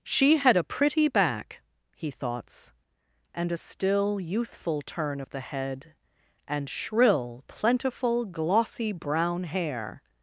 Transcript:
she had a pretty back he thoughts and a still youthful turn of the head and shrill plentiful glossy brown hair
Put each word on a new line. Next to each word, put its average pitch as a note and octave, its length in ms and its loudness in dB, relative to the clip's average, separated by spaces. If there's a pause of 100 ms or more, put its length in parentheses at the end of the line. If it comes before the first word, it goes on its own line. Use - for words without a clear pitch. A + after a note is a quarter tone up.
she C#4+ 340 4
had B3+ 200 4
a F3 60 2
pretty D4 440 2
back D3+ 540 0 (340)
he D3+ 160 -6
thoughts - 640 -6 (600)
and F3 180 -2
a E3+ 60 -2
still G3+ 640 0
youthful F3 600 -2
turn C#3+ 400 -4
of C3+ 100 -8
the C3+ 120 -6
head C3+ 520 -6 (540)
and C#3+ 220 -4
shrill D3 800 2
plentiful A#3+ 800 0
glossy G#3 680 0
brown E3+ 520 -2
hair C#3 580 -4 (220)